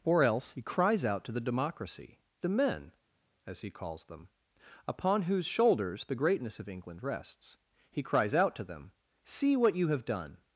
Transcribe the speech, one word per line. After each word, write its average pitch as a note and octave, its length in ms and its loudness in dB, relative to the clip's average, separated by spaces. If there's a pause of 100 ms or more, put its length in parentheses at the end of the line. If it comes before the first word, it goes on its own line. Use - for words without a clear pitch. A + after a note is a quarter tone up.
Or E3 200 6
else A#2+ 300 2
he B2+ 100 -10
cries F#3 420 2
out G2+ 220 0
to B2 60 -8
the A#2+ 80 -2
democracy, B2 800 -4 (220)
"the F3 80 -2
men," G3 440 0 (520)
as F#2+ 160 -10
he G#2 80 -6
calls E2 340 -8
them, E2 260 -14 (580)
"upon F#3+ 360 0
whose F3+ 220 0
shoulders G#2+ 600 2
the C3+ 100 -4
greatness B2+ 460 0
of G2 80 -8
England F2 340 -10
rests," - 560 -10 (320)
he - 120 -4
cries A2 320 2
out F3+ 220 2
to G#2+ 80 -6
them: E2 280 -12 (320)
"See C#4 320 2
what A3+ 200 4
you F3+ 120 2
have C#3+ 180 0
done! F2 320 -4 (180)